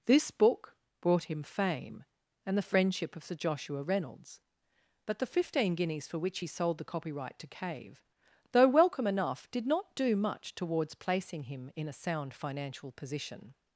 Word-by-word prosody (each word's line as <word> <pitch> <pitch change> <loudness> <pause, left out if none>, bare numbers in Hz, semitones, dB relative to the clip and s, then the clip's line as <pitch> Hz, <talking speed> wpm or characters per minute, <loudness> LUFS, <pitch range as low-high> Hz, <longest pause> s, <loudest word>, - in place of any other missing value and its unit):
This 280 +6 +7
book 445 +3 +4 0.2
brought 175 -1 +4
him 155 -1 -5
fame, 190 +5 -3 0.4
and 195 +1 0
the - - +4
friendship 190 -2 +2
of 165 - -11
Sir 180 - -7
Joshua 145 -3 -3
Reynolds; 190 +5 -3 0.6
but 215 0 -3
the 260 - +1
fifteen 265 - +1
guineas 160 -5 -2
for 170 - -5
which 185 +2 -2
he 175 - -4
sold 170 +1 -1
the - - -7
copyright 155 -6 -7
to 155 - -12
Cave, 180 +5 -9 0.5
though 255 +1 +10
welcome 300 - +6
enough, 195 -2 -1
did 245 -1 -3
not 340 +7 0
do 255 -5 +3
much 205 +1 -2
towards 165 -3 -2
placing 185 -4 -2
him 135 +1 -11
in 155 -1 -5
a - - -9
sound 145 -1 -4
financial 140 -1 -7
position 140 -2 -9
175 Hz, 170 wpm, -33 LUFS, 150-205 Hz, 0.6 s, though